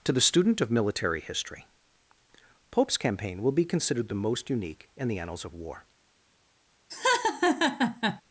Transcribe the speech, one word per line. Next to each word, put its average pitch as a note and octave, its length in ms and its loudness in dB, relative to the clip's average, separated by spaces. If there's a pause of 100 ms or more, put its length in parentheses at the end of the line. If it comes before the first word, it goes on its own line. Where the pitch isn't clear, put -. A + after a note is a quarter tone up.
To - 60 2
the C3 100 4
student G3 400 4
of A#2 100 0
military G2+ 500 0
history - 460 -10 (1040)
Pope's - 260 4
campaign G2 460 -2
will C3 80 4
be D#3+ 140 2
considered C3+ 440 -2
the G#2 60 -4
most G#2+ 340 -2
unique F#2+ 480 -4
in C3 100 -4
the G#2+ 120 -2
annals E2+ 260 -8
of E2 80 -12
war. E2 360 -12 (2500)